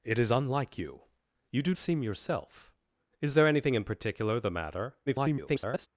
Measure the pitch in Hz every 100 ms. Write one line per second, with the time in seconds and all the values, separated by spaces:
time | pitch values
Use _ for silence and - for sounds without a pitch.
0 | 113 113 113 120 139 143 131 - 78 67
1 | _ _ _ _ _ 123 170 180 - 160
2 | 113 95 - 110 - - - _ _ _
3 | _ _ 143 143 151 147 143 120 104 107
4 | 110 - 110 117 101 85 78 87 120 _
5 | - 135 143 147 - 143 104 131 -